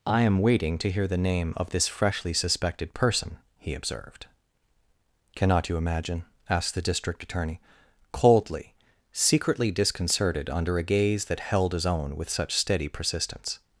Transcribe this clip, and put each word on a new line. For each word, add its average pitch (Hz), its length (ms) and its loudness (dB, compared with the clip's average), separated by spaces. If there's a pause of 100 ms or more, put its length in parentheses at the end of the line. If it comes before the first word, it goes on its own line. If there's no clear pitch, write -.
"I 110 160 2
am 101 180 4
waiting 95 400 2
to 101 120 -2
hear 98 160 0
the 92 100 0
name 90 400 0
of 92 120 -4
this - 180 0
freshly - 460 -2
suspected - 600 -2
person," - 440 0 (220)
he - 140 -8
observed. - 520 -10 (1080)
"Cannot 92 340 4
you 85 80 -2
imagine?" 82 480 -2 (240)
asked - 260 -2
the 90 60 -2
District 87 420 -4
Attorney, 85 380 -6 (500)
coldly, 107 640 4 (400)
secretly 131 580 2
disconcerted 87 760 0
under 85 280 0
a 85 60 0
gaze 101 420 2
that - 140 -4
held 92 340 2
his 85 120 -2
own 78 300 0
with 80 140 -6
such - 260 -4
steady 80 320 0
persistence. - 720 -6 (220)